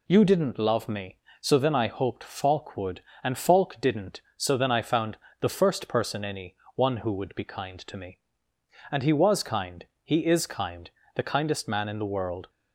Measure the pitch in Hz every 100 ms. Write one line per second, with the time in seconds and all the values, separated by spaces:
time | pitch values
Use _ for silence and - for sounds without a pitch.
0 | _ 190 190 185 143 - 107 113 - 104
1 | 92 - _ - - 147 147 143 110 -
2 | 127 - - - 143 147 - - 95 87
3 | _ - 131 127 - 185 185 - 131 107
4 | 95 - _ _ - 131 131 117 - 120
5 | 110 101 - _ 131 - 190 - - 123
6 | 104 107 101 98 92 _ - - 131 120
7 | 104 98 98 - 101 - 95 92 - 98
8 | 90 - _ _ _ _ _ - - 143
9 | 135 147 190 196 - 110 90 87 - _
10 | - 156 165 170 - - 90 87 87 _
11 | _ - - 143 156 147 - 104 104 107
12 | 104 98 92 90 90 _ _